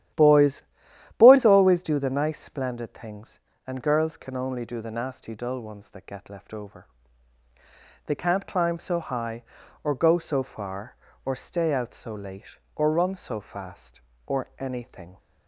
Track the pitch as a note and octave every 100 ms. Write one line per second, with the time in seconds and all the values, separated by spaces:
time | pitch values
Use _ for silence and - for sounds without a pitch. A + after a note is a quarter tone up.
0 | _ - D3+ D3 C#3+ - _ _ - -
1 | - - A#3+ C4+ A3 G3 F#3+ F3 - D3
2 | C3 C#3 D3+ D#3 - - C3 A#2+ A#2 -
3 | A2+ G#2 G#2+ - _ _ - C3 D3 D3+
4 | D#3+ - - B2+ C3 B2+ A2+ A#2+ A2 A2+
5 | C3 - - A2 B2 B2+ A2 G#2 - F#2+
6 | - G2+ - G2 - A2 G2+ F#2 - _
7 | _ _ _ _ _ _ - - - -
8 | - D3 F3 F#3+ - F#3+ E3+ E3+ - F3
9 | - B2 A#2 A#2 _ - - - D3+ C3+
10 | D#3+ E3+ - C3+ C3 - G2 F#2+ A2 _
11 | - _ - C3 - F3 E3 C3+ A#2+ -
12 | A#2+ G#2+ G2 G2 - - _ - D3+ D#3+
13 | F3+ F#3+ - A2 - G#2 F#2+ F#2 - -
14 | _ _ - C3+ - _ C3+ B2+ A#2 -
15 | F2 F#2+ _ _